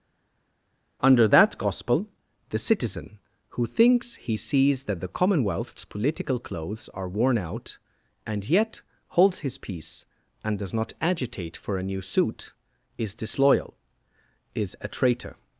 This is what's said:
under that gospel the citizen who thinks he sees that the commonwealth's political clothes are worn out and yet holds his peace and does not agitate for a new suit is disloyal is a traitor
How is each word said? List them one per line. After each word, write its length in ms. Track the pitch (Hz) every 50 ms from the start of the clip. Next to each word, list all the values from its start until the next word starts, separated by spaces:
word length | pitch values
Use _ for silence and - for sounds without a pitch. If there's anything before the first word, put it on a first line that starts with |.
| _ _ _ _ _ _ _ _ _ _ _ _ _ _ _ _ _ _ _ _
under 240 | - 135 131 120 113 104
that 280 | 139 151 - 156 -
gospel 500 | - 117 101 - - - - 120 160 214 - _ _ _ _ _ _ _ _
the 80 | - 113
citizen 600 | - - 220 - - 110 - 80 73 - 104 - _ _ _ _ _ _ -
who 100 | - 120
thinks 500 | 117 - - 233 247 254 240 - - -
he 220 | - - - 110
sees 460 | 107 - - - 135 135 143 139 123
that 180 | - - 98 87
the 60 | 95
commonwealth's 760 | 92 - - 180 202 196 156 117 101 85 98 - - - - -
political 540 | _ - 104 107 143 156 - - - 127 120
clothes 500 | - - 95 85 80 85 107 110 - -
are 160 | - 95 95 92
worn 300 | 90 104 120 131 123 107
out 400 | 90 80 90 117 _ - - _ _ _ _ _ _ _ _ _ _
and 220 | - 107 104 98 113
yet 340 | 156 202 226 226 - - _ _ _ _ _ _
holds 300 | - 170 185 196 - -
his 180 | - 135 -
peace 480 | - - - 92 82 - - - - - _ _ _ _ _ _ _ -
and 140 | 107 107 95
does 140 | 98 92
not 200 | - 110 110 - - _
agitate 560 | 156 170 185 165 131 113 - - 87 82 -
for 200 | - - - 101
a 60 | 92
new 180 | 95 95 98 95
suit 520 | 92 - - 190 170 110 - - - - _ _ _ _ _ _ _ _ _ -
is 160 | 113 98 -
disloyal 600 | - 110 - - - 135 139 131 92 73 - _ _ _ _ _ _ _ _ _ _ _ _ _ _ _ _
is 240 | _ 120 104 92 - -
a 80 | - 107
traitor 480 | - - 135 127 123 - - 82 - _ _ _ _